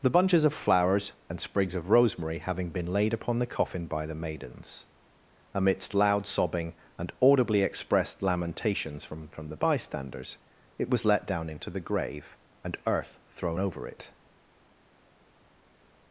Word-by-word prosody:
The 130 - +5
bunches 175 0 +5
of 150 - +4
flowers 95 -2 +3 0.2
and - - -6
sprigs 95 -3 0
of 90 +2 -4
rosemary 85 -10 +4
having 90 +2 -4
been 90 -1 -4
laid 105 +3 +2
upon 115 +1 -1
the 125 - +1
coffin 90 -7 -2
by 75 -1 -4
the 80 - -6
maidens, 80 -1 -6 0.7
amidst 95 +1 +2
loud 100 0 +3
sobbing 85 -1 +1 0.2
and - - -6
audibly 125 -6 +6
expressed 95 - +1
lamentations 85 -3 -1
from 80 0 -11
from 80 0 -11
the 75 +1 -9
bystanders, 70 -2 0 0.4
it - - -2
was 125 -3 +2
let 105 -1 +3
down 80 -4 -3
into 75 - -8
the - - -5
grave, 75 0 -5 0.2
and - - -5
earth - - -1
thrown 85 +1 -4
over 95 -1 -3
it. - - -13
95 Hz, 150 wpm, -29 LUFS, 80-105 Hz, 0.7 s, audibly